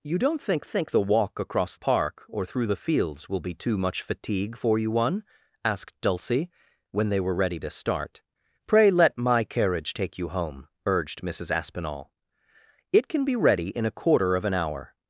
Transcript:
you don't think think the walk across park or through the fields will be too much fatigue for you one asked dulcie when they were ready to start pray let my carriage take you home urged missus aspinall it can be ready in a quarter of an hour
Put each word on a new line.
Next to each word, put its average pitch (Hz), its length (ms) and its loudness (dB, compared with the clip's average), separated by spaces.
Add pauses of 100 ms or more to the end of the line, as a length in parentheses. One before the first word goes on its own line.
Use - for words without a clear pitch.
you 151 140 -2
don't 277 240 0
think 180 260 -2
think 185 220 -4
the 113 100 2
walk 101 380 2
across 95 380 -2
park 95 540 -2
or 101 180 -4
through 120 240 -2
the 101 80 0
fields 92 540 -2
will 95 100 -2
be 87 140 -6
too 107 240 -2
much 92 240 -2
fatigue 104 560 -4
for 110 200 2
you 110 140 -2
one 123 320 0 (420)
asked 107 360 -2
dulcie 120 500 0 (400)
when 107 160 0
they 101 140 2
were 92 120 0
ready 87 280 0
to 76 80 -6
start - 520 -4 (460)
pray 214 240 6
let 175 260 4
my 120 280 2
carriage 90 480 0
take - 240 -4
you 87 100 -4
home 78 400 -6 (180)
urged 90 380 -2
missus 85 260 -6
aspinall 82 600 -4 (840)
it 240 140 4
can 285 160 -2
be 254 140 -2
ready 101 320 4
in 113 160 -4
a 110 120 -4
quarter 98 380 4
of 90 80 0
an 98 100 0
hour 76 420 -4 (140)